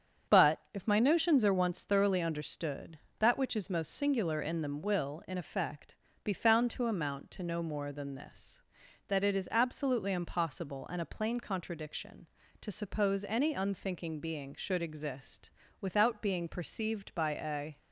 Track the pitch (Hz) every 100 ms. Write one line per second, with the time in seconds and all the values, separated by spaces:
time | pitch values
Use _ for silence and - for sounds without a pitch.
0 | _ _ _ 202 151 160 _ 196 - 208
1 | 254 330 - 285 208 185 180 175 - 196
2 | 202 185 165 151 151 - 156 139 175 160
3 | - _ 220 - 262 220 - 175 165 -
4 | 285 262 170 156 143 170 147 143 196 196
5 | 139 151 - 185 - 202 143 147 - -
6 | _ _ - 190 226 226 240 - 233 196
7 | 147 139 - - 175 170 165 147 143 139
8 | 143 135 - - - - _ _ - -
9 | _ 196 202 196 185 226 247 - 277 247
10 | 202 185 175 - 165 - 147 139 135 180
11 | 165 - 220 240 - 185 - 160 151 -
12 | - - 170 _ _ - - - 202 -
13 | 202 196 196 233 302 269 196 196 196 180
14 | 165 156 160 156 139 151 - 180 165 151
15 | 147 135 - - - _ - _ 190 208
16 | 233 226 202 185 170 - 165 - 220 214
17 | 190 - 156 147 156 147 151 147 _